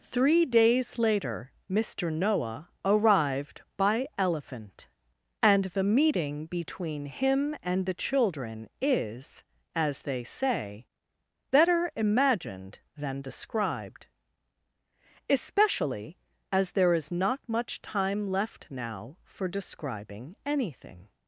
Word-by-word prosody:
Three 300 +7 +4
days 235 0 +4
later 200 - 0 0.2
Mister 195 -3 0
Noah 160 - -1
arrived 195 -9 +3 0.2
by 215 +7 +2
elephant, 145 - -3 0.6
and 200 -1 +6
the 190 +1 -1
meeting 190 - +2
between 165 -3 -5
him 270 - 0
and 185 +1 -1
the 185 - -1
children 145 - -1
is, 135 - -1 0.3
as 150 -4 0
they 130 -3 -3
say, 125 - -2 0.6
better 340 +4 +5
imagined 210 - +1 0.2
than 140 -2 -5
described. 205 +10 -3 1.2
Especially 185 - +2 0.4
as 190 -1 +2
there 180 -3 +4
is 160 -2 0
not 190 +9 0
much 230 +1 -2
time 200 0 -2
left 195 -3 -3
now 115 - -8
for 185 -2 -5
describing 135 - -5
anything. 170 - -4
185 Hz, 100 wpm, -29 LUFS, 140-225 Hz, 1.2 s, and